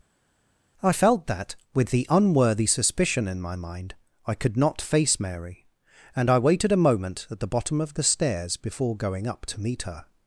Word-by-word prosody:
I 190 -1 +4
felt 195 +1 +3
that 100 -3 -6 0.2
with 130 -2 +1
the 125 0 0
unworthy 135 - +4
suspicion 125 - +2
in 90 0 -7
my 85 +1 -8
mind, 90 +2 -11 0.3
I - - -2
could 110 - -3
not 145 +4 +1
face 155 -5 +2
Mary, 90 -2 -9 0.5
and 125 -1 +1
I 125 - +6
waited 180 - +3
a 180 -5 +4
moment 95 -9 0
at - - -11
the - - -5
bottom 135 +6 -2
of 150 -2 -6
the 155 - -4
stairs 95 - +1
before 115 +3 -5
going 100 0 -5
up 125 - -8
to 110 - -7
meet 120 +4 -5
her. - - -13
120 Hz, 185 wpm, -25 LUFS, 95-155 Hz, 0.5 s, I